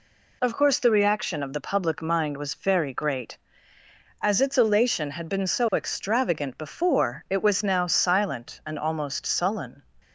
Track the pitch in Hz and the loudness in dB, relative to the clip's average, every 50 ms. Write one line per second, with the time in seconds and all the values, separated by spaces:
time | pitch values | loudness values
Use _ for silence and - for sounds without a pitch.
0 | _ _ _ _ _ _ _ _ 254 247 220 - 285 285 269 - - 240 220 208 | _ _ _ _ _ _ _ _ -2 -2 2 2 2 2 2 4 2 4 4 6
1 | 202 202 214 208 - - 185 147 143 135 139 151 - - - 202 180 165 156 - | 4 4 2 0 -2 -4 -4 -4 -4 -4 -4 -6 -4 -2 -2 0 0 0 -2 -2
2 | 160 160 170 165 156 147 143 139 147 147 - _ - 196 190 180 156 139 123 - | -2 0 0 0 0 -2 -2 -4 -6 -6 -8 _ 0 0 2 2 0 -2 -4 -2
3 | 151 151 139 131 117 - - _ _ _ _ _ _ _ - - - - - - | -2 -2 -2 -2 -6 -10 -16 _ _ _ _ _ _ _ -20 -20 -20 -20 -20 -20
4 | _ _ _ _ - 208 202 190 262 269 - 269 226 220 208 208 247 247 - - | _ _ _ _ 0 0 2 2 2 2 4 4 4 6 6 4 4 2 0 -2
5 | 156 143 143 165 170 160 196 196 190 180 - - 180 165 - 156 - - - - | -4 -4 -4 -8 -6 -4 -2 -2 -2 -2 0 0 0 2 0 0 -2 -4 -8 -8
6 | - 196 220 247 254 202 165 - 143 135 - - 156 - - - 339 359 294 160 | -2 0 0 2 2 0 0 -2 -2 -6 -6 -8 -12 -12 -4 0 0 2 4 4
7 | 135 120 123 147 - _ 190 196 - 208 190 - 208 202 190 180 180 175 - - | 2 0 -2 -8 -4 _ -2 2 2 2 2 2 0 0 0 0 0 0 0 0
8 | - 180 185 196 214 175 135 117 120 - - - _ 156 156 147 151 160 160 156 | 2 2 2 2 2 0 -2 -6 -6 -12 -18 -14 _ -8 -6 -2 -2 -2 -2 -2
9 | 147 139 - - - - - - 175 190 220 196 131 120 - 139 _ _ _ - | -4 -4 -6 -8 -6 -4 -2 0 0 0 -2 -2 -6 -8 -12 -18 _ _ _ -20
10 | _ _ | _ _